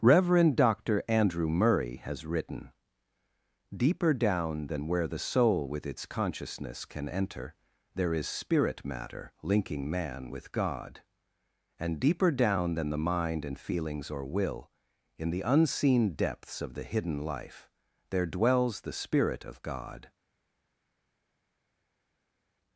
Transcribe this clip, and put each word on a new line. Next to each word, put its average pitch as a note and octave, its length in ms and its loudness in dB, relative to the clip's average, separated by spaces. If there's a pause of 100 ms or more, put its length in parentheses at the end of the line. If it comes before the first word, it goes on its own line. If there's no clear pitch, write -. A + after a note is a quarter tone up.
Reverend E3+ 520 6
Doctor A2 520 2
Andrew F#2+ 400 2
Murray D#2+ 500 2
has C#2 280 -8
written: D2+ 460 -4 (1000)
"Deeper D3 440 2
down E2+ 500 0
than D2 220 -4
where F2 200 0
the D#2 120 -4
soul G#2 480 2
with C#2+ 180 -6
its C#2 220 -6
consciousness D2 760 -6
can D2 220 -8
enter C#2+ 460 -6 (400)
there F2+ 180 0
is D#2+ 160 -2
spirit - 560 -2
matter A#1 480 -8 (120)
linking D#2 480 0
man C2+ 400 -4
with - 240 -12
God; D2 480 -4 (760)
and E2 220 -2
deeper E3+ 320 2
down G2 440 2
than D#2 160 -2
the D2 60 -2
mind E2 460 -2
and C#2+ 160 -6
feelings D#2 500 -4
or C#2 140 -6
will C#2+ 480 -4 (460)
in E2 140 -2
the F2+ 100 -2
unseen B2+ 720 4
depths - 480 -4
of C2 140 -6
the C2+ 80 -8
hidden D#2 420 -2
life B1 440 -8 (400)
there F2+ 160 0
dwells A#2 560 0
the D2 120 -8
Spirit F2+ 500 0
of A1+ 200 -14
God." A#1+ 460 -8 (2750)